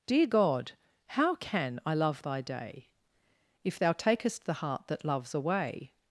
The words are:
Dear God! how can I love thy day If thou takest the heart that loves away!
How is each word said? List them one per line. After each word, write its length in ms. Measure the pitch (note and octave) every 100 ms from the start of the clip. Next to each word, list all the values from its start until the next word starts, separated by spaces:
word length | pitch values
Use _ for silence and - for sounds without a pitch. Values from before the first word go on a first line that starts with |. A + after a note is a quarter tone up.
| -
Dear 180 | C4+
God! 460 | D4+ A3 F#3 B2+ A#2+ - _ _ _
how 260 | - D#4+
can 440 | F4 - G3 C3 B2
I 80 | D#3
love 300 | D#3 D#3 C#3+
thy 180 | D3 C3+
day 460 | C3 B2+ A2+ - - _ _ _ _ _ _ _
If 140 | F#3+ -
thou 160 | E3+
takest 520 | E3 A3 A#3 - -
the 120 | - D#3+
heart 300 | D3+ C3 -
that 180 | D3+
loves 300 | D#3 C3+ A#2+
away! 580 | D3+ D3 F#3+ C3+ - C#3 _ _